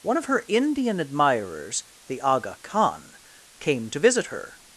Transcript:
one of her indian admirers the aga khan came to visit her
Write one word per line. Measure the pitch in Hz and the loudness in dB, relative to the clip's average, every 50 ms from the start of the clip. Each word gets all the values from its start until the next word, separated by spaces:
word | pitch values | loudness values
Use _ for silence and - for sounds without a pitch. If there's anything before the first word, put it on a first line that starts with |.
one | - 185 247 | 0 0 0
of | 330 277 | 0 0
her | - 269 220 - | 0 -2 -2 0
indian | - 202 233 269 302 294 277 254 233 208 180 | 0 0 2 2 2 0 0 0 0 0 0
admirers | 156 139 139 147 147 143 127 110 101 92 80 76 73 101 - - - - - - - | -2 -2 2 4 4 4 4 2 -2 -6 -8 -10 -10 -6 -8 -8 -8 -10 -20 -20 -10
the | - 135 120 | -10 -8 -2
aga | 135 135 135 127 107 101 92 - | 2 2 2 2 0 -4 -12 -12
khan | - - - 214 214 131 76 76 76 76 - - - - - - - - - - | -14 -4 0 2 2 2 0 -4 -16 -20 -20 -20 -20 -20 -20 -20 -20 -20 -20 -6
came | - 160 143 120 113 110 | -2 -2 0 0 -2 -6
to | - 147 | -4 2
visit | 170 247 247 240 - | 4 4 4 2 -4
her | - - - - - - - - - - | -4 -10 -10 -10 -12 -16 -20 -20 -20 -20